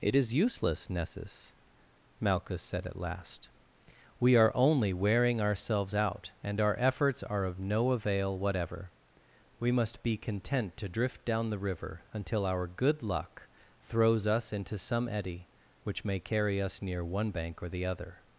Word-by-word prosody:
"It - - +2
is 130 -5 +4
useless, 205 - +2
Nessus," 85 -3 -6 0.7
Malchus - - 0
said - - -4
at - - -9
last. - - -7 0.7
"We 125 0 +7
are 110 -1 +8
only 125 -6 +5
wearing 115 +5 +3
ourselves 105 -1 +1
out, 105 -2 -1
and 100 +1 -3
our 105 -1 +4
efforts 130 +1 +3
are 100 -2 -1
of 90 0 -5
no 105 +6 +1
avail 100 -5 0
whatever. 95 -2 -2 0.7
We 120 +1 +2
must 115 -2 +1
be 115 -2 0
content 105 - -3
to 100 -3 -5
drift 120 +7 -2
down 115 -1 0
the 105 - -3
river 95 -4 -5
until 105 -1 -1
our 90 -1 0
good 130 - +1
luck 100 -4 -4 0.3
throws 115 -1 +3
us 110 +1 +2
into 105 0 -4
some 120 +3 0
eddy 95 -6 -5 0.4
which - - -4
may 100 -2 -1
carry 100 +1 0
us 95 -1 -2
near 90 -3 -3
one 100 +5 -1
bank 85 -2 -6
or 90 - -5
the 90 +1 -4
other." 90 -1 -6
105 Hz, 165 wpm, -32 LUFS, 95-115 Hz, 0.7 s, are